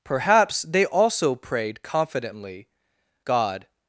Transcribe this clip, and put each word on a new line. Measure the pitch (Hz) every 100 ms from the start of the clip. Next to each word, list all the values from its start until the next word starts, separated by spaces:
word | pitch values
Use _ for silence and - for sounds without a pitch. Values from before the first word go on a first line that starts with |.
Perhaps | - 135 170 220 202 -
they | 160 180
also | 196 180 226 - 151
prayed | 123 - 123 110 110
confidently | - 160 160 135 117 104 101 92 - _ _ _ _ _
God. | - 123 107 95 - _